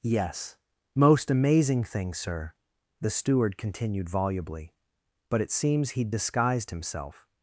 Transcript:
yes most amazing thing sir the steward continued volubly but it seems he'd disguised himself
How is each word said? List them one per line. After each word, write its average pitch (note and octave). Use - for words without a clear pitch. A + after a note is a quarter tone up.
yes G#2+
most C#3+
amazing C3+
thing F#2
sir E2
the A2
steward A#2+
continued G2+
volubly F2
but A#2
it G#2+
seems D3
he'd A#2
disguised A#2+
himself D2+